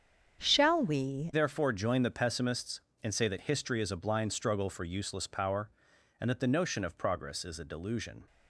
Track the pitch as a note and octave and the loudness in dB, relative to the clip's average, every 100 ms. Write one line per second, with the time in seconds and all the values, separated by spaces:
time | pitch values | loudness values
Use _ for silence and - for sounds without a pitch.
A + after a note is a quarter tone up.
0 | _ _ _ _ - - D4 E4+ G#3 C#3+ | _ _ _ _ 2 6 6 4 2 2
1 | C3+ C3+ D#3+ D#3 C#3+ - C#3+ G2+ A2 C3 | 0 -4 0 2 2 4 2 2 2 4
2 | A#2+ - B2 - B2 B2 - - _ _ | 2 2 0 2 -2 -2 -6 -12 _ _
3 | A2 G2 A2 F#2+ - C#3+ - A#2 G2 F#2 | -4 0 0 0 -2 -2 0 -2 0 -2
4 | F#2+ A2 G#2+ - A#2+ G#2 G2 - F2 F#2 | 0 0 0 -2 0 0 -2 -4 -4 -4
5 | G2 G2 - - G2 G2+ G#2+ _ _ _ | -4 -6 -6 -2 0 0 -4 _ _ _
6 | _ _ A2 B2 B2+ D3+ F3+ - F2 - | _ _ -4 0 2 2 0 -2 -4 -2
7 | G#2+ F2 C#2+ D#2 F2+ D#2+ D2 D#2 F#2+ A#2 | -2 -2 -4 -8 -8 -10 -10 -8 -4 -4
8 | - A1 G2+ _ | -6 -14 -20 _